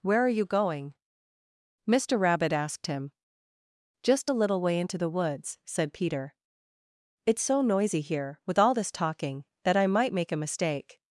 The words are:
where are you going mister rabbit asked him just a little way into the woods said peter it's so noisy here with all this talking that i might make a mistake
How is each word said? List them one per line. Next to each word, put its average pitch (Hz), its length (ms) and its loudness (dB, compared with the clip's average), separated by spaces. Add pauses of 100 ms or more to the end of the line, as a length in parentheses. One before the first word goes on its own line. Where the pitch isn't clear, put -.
where 214 240 2
are 240 140 2
you 208 80 2
going 151 480 -2 (880)
mister 247 320 2
rabbit 170 340 4
asked 151 360 -4
him 139 240 -6 (880)
just 269 300 2
a 269 40 0
little 202 280 2
way 175 180 0
into 175 180 -4
the 170 120 0
woods 160 560 -4
said 156 280 -4
peter 143 420 -4 (920)
it's 226 160 2
so 277 200 0
noisy 202 400 2
here 143 440 -6
with 185 120 0
all 226 160 6
this 233 200 -4
talking 143 520 -6 (200)
that 185 140 4
i 196 80 4
might 208 280 0
make 175 180 -2
a 156 100 -2
mistake 151 580 -4 (140)